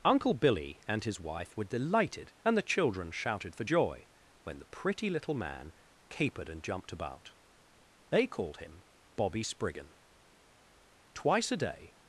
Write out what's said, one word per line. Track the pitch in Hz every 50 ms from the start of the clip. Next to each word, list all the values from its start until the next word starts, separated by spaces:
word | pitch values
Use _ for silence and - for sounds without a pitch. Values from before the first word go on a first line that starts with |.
| -
Uncle | 196 262 277 - 269 185
Billy | 120 - 139 110 80 71 69 73 - -
and | - 107 110 -
his | 113 98 -
wife | 82 80 80 82 87 - -
were | - 104 95 -
delighted, | 120 135 160 196 226 220 - - - - - - - _
and | 220 233
the | 208 - -
children | - 202 175 127 95 92 87 82
shouted | 85 - - 123 110 98 - 90 -
for | - 120
joy, | 131 160 170 135 85 69 62 - - - - - - - - -
when | - 73 69
the | -
pretty | _ - - - 185 202 - 226 202
little | 180 151 - - 151
man | 123 92 76 69 67 67 80 - - - - - - - -
capered | - - 151 123 - - 82 -
and | 80 80 -
jumped | - 98 92 - -
about. | 92 85 90 69 67 - - - - - - - - - - - - - - - - _ - -
They | - 202 254
called | 247 - - 95 78 73
him | - - - 80 87 - - _ _ _ _ -
Bobby | - 107 95 92 110
Spriggan. | 117 - - - 117 90 69 73 71 76 - - - - _ _ - - - _ _ - - - - - - - - - - - _ - _
Twice | - - 143 185 220 226 - 262
a |
day | 180 131 92 - - - - - - -